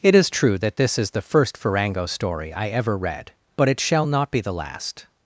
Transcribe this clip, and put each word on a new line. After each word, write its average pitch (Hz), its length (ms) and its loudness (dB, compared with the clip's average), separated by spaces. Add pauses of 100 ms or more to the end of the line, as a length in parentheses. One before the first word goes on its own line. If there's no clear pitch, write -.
It 196 140 6
is 190 160 6
true 107 260 2
that 107 200 -2
this 131 200 0
is 107 140 -2
the 104 100 -4
first 143 340 2
Firango 98 540 -2
story 80 420 -4
I 101 180 -6
ever 110 280 -2
read, 90 360 -6 (220)
but 135 140 2
it 135 100 0
shall 160 280 0
not 143 240 -2
be 123 100 0
the 98 100 -6
last. 76 540 -10 (200)